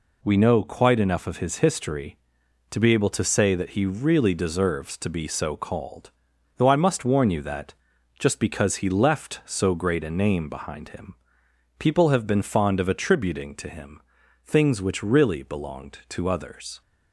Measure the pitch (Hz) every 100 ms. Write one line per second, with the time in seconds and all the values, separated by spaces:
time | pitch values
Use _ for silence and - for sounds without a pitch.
0 | _ _ - 101 113 117 - - 123 120
1 | 98 98 - 87 87 - 160 - - 73
2 | 73 _ _ _ _ _ _ 101 117 113
3 | 101 - 98 - 101 90 87 107 98 98
4 | 143 165 110 85 85 85 95 71 - -
5 | - 82 78 - 78 73 - 82 67 -
6 | - _ _ _ _ _ 127 139 113 -
7 | 123 135 120 80 69 73 - _ _ _
8 | _ _ 139 - 110 - 101 - 98 95
9 | 135 147 - - - - 98 87 87 85
10 | 78 85 104 90 76 67 - 76 - -
11 | - - _ _ _ _ _ _ 156 156
12 | 165 131 107 101 - 113 101 95 90 92
13 | - 180 92 78 71 71 73 80 71 76
14 | _ _ _ _ - 156 151 104 95 -
15 | 104 139 131 78 67 73 71 67 69 -
16 | _ - 90 90 - - - - _ _
17 | _